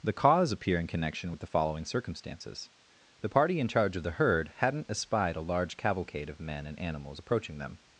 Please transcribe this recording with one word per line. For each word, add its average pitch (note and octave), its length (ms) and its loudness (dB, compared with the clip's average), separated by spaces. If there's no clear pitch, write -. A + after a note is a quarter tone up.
The G#2+ 100 2
cause D#3+ 380 6
appear F#2 280 0
in E2+ 80 -2
connection E2 440 -4
with E2 100 -8
the - 60 -8
following D#2 400 0
circumstances. - 840 -8
The A2 80 -4
party E3 300 4
in C3 80 0
charge G2+ 300 2
of E2 80 -4
the E2+ 80 -2
herd E2+ 460 4
hadn't C#3 300 0
espied G2 480 0
a D#2+ 40 -4
large F2 360 -2
cavalcade E2+ 540 -2
of D2+ 80 -14
men D2+ 300 -8
and D2 100 -10
animals D2 420 -6
approaching F#2+ 400 -4
them. C#2+ 220 -10